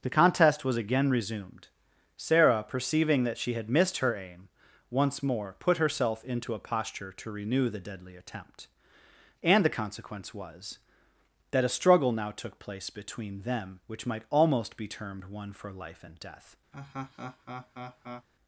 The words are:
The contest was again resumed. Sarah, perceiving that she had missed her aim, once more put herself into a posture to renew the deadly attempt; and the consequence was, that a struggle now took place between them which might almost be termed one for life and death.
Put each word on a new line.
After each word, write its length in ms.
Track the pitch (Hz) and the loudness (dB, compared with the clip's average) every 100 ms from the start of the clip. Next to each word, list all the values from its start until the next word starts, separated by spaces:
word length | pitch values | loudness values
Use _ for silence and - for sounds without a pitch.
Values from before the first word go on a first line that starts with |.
The 60 | 127 | 2
contest 560 | 151 175 - 160 143 | 6 6 8 6 6
was 120 | 135 117 | -2 -2
again 320 | 104 131 139 | 0 2 4
resumed. 580 | 127 104 110 92 98 - _ _ _ _ - | 2 0 -8 -10 -18 -20 _ _ _ _ -16
Sarah, 480 | - 165 151 110 107 | 2 6 8 6 0
perceiving 560 | 131 - 156 156 143 | -6 0 0 4 4
that 140 | 123 113 | 2 -2
she 160 | - | -4
had 160 | 113 107 | -4 2
missed 300 | 139 180 - | 2 2 2
her 160 | 127 | -2
aim, 320 | 104 92 87 98 _ _ _ _ | -2 -10 -16 -20 _ _ _ _
once 320 | 123 139 - | 2 2 2
more 340 | 139 117 101 - | -2 -2 -4 -4
put 180 | - 156 | 0 2
herself 480 | 156 - 120 110 | 2 2 0 -2
into 280 | - 120 - | -4 -4 -4
a 60 | 107 | -8
posture 540 | - 113 110 - 95 | -4 -4 -4 -10 -12
to 180 | - 110 | -12 -10
renew 380 | 104 104 131 123 | -8 -2 0 0
the 100 | 101 | -2
deadly 360 | 90 95 90 | -10 -12 -14
attempt; 520 | 90 - 107 - - - _ _ _ _ _ _ _ | -18 -14 -14 -14 -20 -20 _ _ _ _ _ _ _
and 200 | 160 208 | 2 4
the 60 | 156 | 4
consequence 640 | - 104 - - 101 - | 0 -8 -10 -12 -14 -12
was, 460 | 101 90 82 104 - _ _ _ _ _ _ _ | -14 -14 -14 -16 -16 _ _ _ _ _ _ _
that 140 | 135 | 2
a 40 | 123 | 2
struggle 420 | - 180 180 131 | 2 6 8 6
now 200 | 113 107 | -2 -6
took 260 | - 104 - | -8 -12 -12
place 320 | - 98 - | -12 -10 -10
between 540 | - - - 104 98 | -12 -12 -10 -8 -8
them 380 | 101 120 95 92 - | -6 -6 -6 -14 -12
which 180 | 110 120 | -8 -6
might 180 | 110 - | -6 0
almost 480 | 147 160 127 107 - | 4 4 4 -2 -8
be 100 | 104 | -10
termed 380 | - 104 98 95 | -8 -10 -10 -10
one 260 | 104 101 | -10 -10
for 180 | 92 104 | -10 -14
life 320 | 95 85 - | -12 -14 -14
and 160 | 87 82 | -20 -16
death. 380 | 95 76 - _ _ 143 139 135 135 - 127 - - 127 127 123 123 - 123 123 _ _ | -16 -16 -20 _ _ -18 -12 -12 -12 -12 -14 -14 -14 -14 -14 -14 -14 -14 -16 -16 _ _